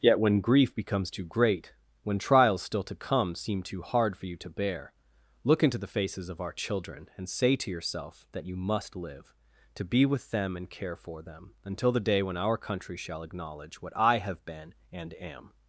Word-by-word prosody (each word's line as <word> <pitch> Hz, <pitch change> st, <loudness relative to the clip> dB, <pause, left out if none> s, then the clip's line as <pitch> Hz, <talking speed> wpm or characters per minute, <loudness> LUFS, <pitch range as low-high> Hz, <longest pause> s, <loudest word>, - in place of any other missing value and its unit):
Yet -, -, +7 dB
when 105 Hz, -2 st, +4 dB
grief 130 Hz, +4 st, +5 dB
becomes 100 Hz, -4 st, -2 dB
too 95 Hz, -, -8 dB
great, 105 Hz, -2 st, +2 dB, 0.3 s
when 100 Hz, -1 st, -1 dB
trials 125 Hz, -4 st, +6 dB
still -, -, -3 dB
to -, -, -10 dB
come 85 Hz, -2 st, 0 dB
seem 100 Hz, -4 st, -4 dB
too 90 Hz, 0 st, -8 dB
hard 110 Hz, -1 st, +1 dB
for -, -, -11 dB
you 90 Hz, -2 st, -8 dB
to 90 Hz, -, -12 dB
bear, 95 Hz, 0 st, -4 dB, 0.5 s
look 155 Hz, +6 st, +5 dB
into 130 Hz, -6 st, +4 dB
the -, -, -8 dB
faces 95 Hz, -3 st, -3 dB
of 85 Hz, -, -10 dB
our -, -, -6 dB
children -, -, -6 dB
and 95 Hz, -1 st, -9 dB
say 125 Hz, +7 st, +3 dB
to 110 Hz, -, -4 dB
yourself 85 Hz, -2 st, -6 dB
that -, -, -8 dB
you 90 Hz, 0 st, -7 dB
must 100 Hz, +2 st, -3 dB
live, 70 Hz, -8 st, -11 dB, 0.4 s
to -, -, -6 dB
be 125 Hz, +9 st, +5 dB
with 140 Hz, -2 st, -2 dB
them 95 Hz, -4 st, -1 dB
and 90 Hz, 0 st, -10 dB
care 90 Hz, -3 st, -7 dB
for 80 Hz, -2 st, -13 dB
them -, -, -17 dB
until 105 Hz, +6 st, +1 dB
the 125 Hz, -, +1 dB
day 100 Hz, -2 st, +3 dB
when 95 Hz, -2 st, -4 dB
our 110 Hz, +5 st, +1 dB
country 95 Hz, -4 st, -7 dB
shall 80 Hz, -2 st, -8 dB
acknowledge 80 Hz, -2 st, -12 dB
what -, -, -10 dB
I 120 Hz, 0 st, +5 dB
have 95 Hz, -6 st, -7 dB
been 80 Hz, -1 st, -13 dB, 0.2 s
and -, -, -10 dB
am. -, -, -13 dB
95 Hz, 210 wpm, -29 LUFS, 90-110 Hz, 0.5 s, Yet